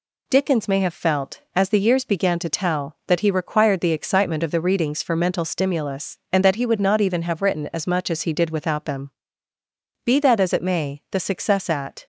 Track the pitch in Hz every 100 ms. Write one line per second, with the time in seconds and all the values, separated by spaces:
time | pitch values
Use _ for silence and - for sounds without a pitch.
0 | _ _ _ 269 285 247 - 196 190 -
1 | 165 147 135 - _ 180 190 208 208 262
2 | - 185 180 175 165 - 190 151 143 _
3 | - 180 208 185 - 220 214 190 170 156
4 | - 185 202 156 156 165 170 190 151 147
5 | - 165 175 180 165 - 190 170 147 139
6 | - - _ 190 190 202 240 214 196 214
7 | 196 175 170 160 196 151 147 160 180 180
8 | - 160 - 156 165 156 165 151 - 139
9 | 139 _ _ _ _ _ _ _ _ _
10 | - 269 269 220 185 170 180 180 143 143
11 | _ 190 - 185 - 196 - 147 139 -